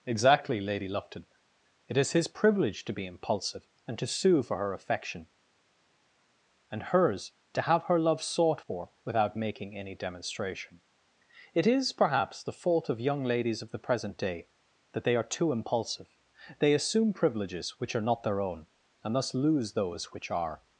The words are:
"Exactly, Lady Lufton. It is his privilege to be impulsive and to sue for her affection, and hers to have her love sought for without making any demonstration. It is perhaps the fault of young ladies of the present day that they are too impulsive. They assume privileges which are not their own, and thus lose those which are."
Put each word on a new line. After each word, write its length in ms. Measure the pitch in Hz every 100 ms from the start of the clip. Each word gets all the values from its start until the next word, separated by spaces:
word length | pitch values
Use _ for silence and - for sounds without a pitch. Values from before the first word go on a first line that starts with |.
| -
"Exactly, 520 | 113 123 143 - 113
Lady 280 | 101 101 98
Lufton. 400 | 98 - - - _ _ _ _ _ _
It 80 |
is 180 | 120 135
his 140 | 170 -
privilege 580 | - 214 202 127 90
to 80 | -
be 120 | 104
impulsive 640 | 95 90 - 104 - 95 _ _
and 140 | - 113
to 80 | 131
sue 340 | - 190 165
for 160 | 117 92
her 160 | 101
affection, 540 | 92 - 110 - 87 82 _ _ _ _ _ _ _ _ _ _ _ _ _ _
and 100 | 107
hers 460 | - 185 165 95 - _ _
to 100 | -
have 220 | - 165
her 160 | - 175
love 200 | 160 156
sought 400 | - - 165 151
for 340 | - 90 87 _
without 320 | - 113 104 110
making 420 | 110 - 98 104
any 160 | 98
demonstration. 880 | 95 95 87 - - 98 87 - 85 _ _ _ _ _ - -
It 120 | 170 175
is 260 | 262 254
perhaps 520 | - 175 135 95 -
the 120 | - -
fault 320 | 180 165 -
of 120 | 113
young 260 | 127 143 127
ladies 360 | 120 117 107
of 100 | -
the 120 | 104
present 320 | - 120 104 -
day 320 | 98 85 - _ _ _ _
that 100 | 117
they 120 | 123 120
are 80 |
too 280 | 113 - 165
impulsive. 560 | 117 107 117 107 - 95 _ _ _ - -
They 120 | 147
assume 400 | 147 - 220 226
privileges 600 | 190 160 110 95 90 -
which 220 | - 120
are 80 | 117
not 220 | 110 117
their 160 | 113 101
own, 260 | 98 82 80 _ _ _
and 100 | 107
thus 200 | 127 131
lose 400 | 127 147 156 107
those 400 | - 92 85 -
which 180 | 90 -
are." 300 | 90 82 76 _